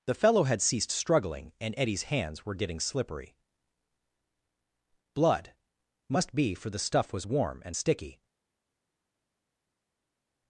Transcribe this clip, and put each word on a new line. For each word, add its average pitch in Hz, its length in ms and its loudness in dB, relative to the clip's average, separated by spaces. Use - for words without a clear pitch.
The 123 80 0
fellow 214 280 6
had 127 200 2
ceased - 280 0
struggling 82 680 0
and 110 160 -6
Eddie's 113 260 0
hands 85 420 -4
were 101 100 -4
getting 85 240 -4
slippery. 78 560 -6
Blood! 135 400 2
Must 170 240 0
be, 120 220 0
for - 140 -8
the 98 100 -6
stuff - 340 0
was 95 140 -6
warm 101 400 -2
and 87 120 -8
sticky. - 460 -2